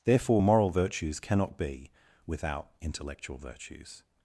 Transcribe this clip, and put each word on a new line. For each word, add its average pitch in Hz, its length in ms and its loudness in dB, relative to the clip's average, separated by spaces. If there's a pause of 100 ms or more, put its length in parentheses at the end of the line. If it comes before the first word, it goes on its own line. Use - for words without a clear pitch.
Therefore 120 380 4
moral 101 320 6
virtues 90 500 -2
cannot 98 360 0
be 69 340 -8 (340)
without 78 460 -6 (100)
intellectual 71 560 -10
virtues. 69 680 -16 (200)